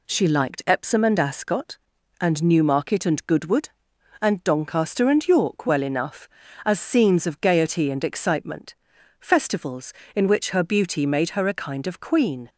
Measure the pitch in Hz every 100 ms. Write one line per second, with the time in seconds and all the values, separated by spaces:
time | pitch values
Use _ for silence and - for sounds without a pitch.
0 | - - 180 147 131 - - 180 - 220
1 | 220 202 143 - - 202 - - _ _
2 | _ _ 175 151 170 165 156 143 - 196
3 | 180 151 - 160 156 247 - _ _ _
4 | _ - 214 196 - 151 156 165 160 -
5 | 254 294 330 359 151 - - 143 139 131
6 | 139 - - _ - - - 208 - 247
7 | 214 175 170 147 196 175 160 - 143 135
8 | 156 - 196 156 - - - _ _ _
9 | _ _ - 339 - 185 143 127 - -
10 | - - 196 208 - 190 175 208 185 -
11 | 143 147 165 - 190 202 - 139 160 175
12 | - 320 220 131 120